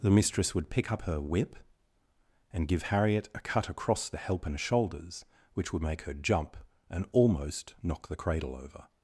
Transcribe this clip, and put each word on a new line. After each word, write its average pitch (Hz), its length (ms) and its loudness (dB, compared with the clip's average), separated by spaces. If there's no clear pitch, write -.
The 104 80 4
mistress 101 460 4
would 85 160 -2
pick - 200 0
up 107 120 -2
her 80 180 -2
whip 82 380 0
and 80 160 -2
give 85 160 0
Harriet 104 500 2
a - 60 -10
cut - 280 -2
across - 400 -2
the - 100 -8
help 92 280 -2
and 73 120 -4
shoulders 90 680 -2
which - 200 -4
would 80 80 -2
make 78 220 -2
her 71 100 -8
jump 76 420 0
and 87 220 -4
almost 90 720 2
knock 82 240 -4
the 76 80 -6
cradle 69 400 -4
over. 67 340 -16